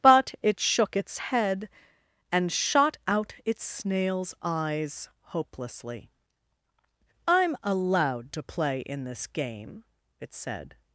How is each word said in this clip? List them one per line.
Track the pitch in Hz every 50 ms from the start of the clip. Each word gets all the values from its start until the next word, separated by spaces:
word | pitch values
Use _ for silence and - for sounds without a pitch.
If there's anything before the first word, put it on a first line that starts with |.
But | - 269 262 262 262 - - _
it | - 214 202 -
shook | - - - - 220 - -
its | 196 196 - -
head, | - - - 262 240 220 196 196 190 214 - _ - - _ _ _ _ _ _ _ _ _
and | - 180 180 175
shot | - - - - - 285 277 302 - - _
out | - 202 214 214 - - - _
its | 226 226 - -
snail's | - - - - 196 190 190 185 190 190 185 185 - - _
eyes | - 170 165 160 156 156 151 151 156 147 - - - - _ _
hopelessly. | _ - - 170 151 _ - - 123 120 - - - 120 120 117 - - _ _ _ _ _ _ _ _ _ _ _ _ _ _ _ _ _ _ _ _ _ _ _
"I'm | - 349 370 370 339 294 - -
allowed | 208 196 185 185 180 190 180 156 139 127 120 120 135 -
to | 151
play | 135 - - - 156 143 135 131
in | - - 143 139 131
this | 127 123 - -
game," | - - 156 139 123 113 104 107 123 - 214 226 _ _ _ _ _ _ _
it | - - -
said. | - - 135 110 85 73 69 - _ _ _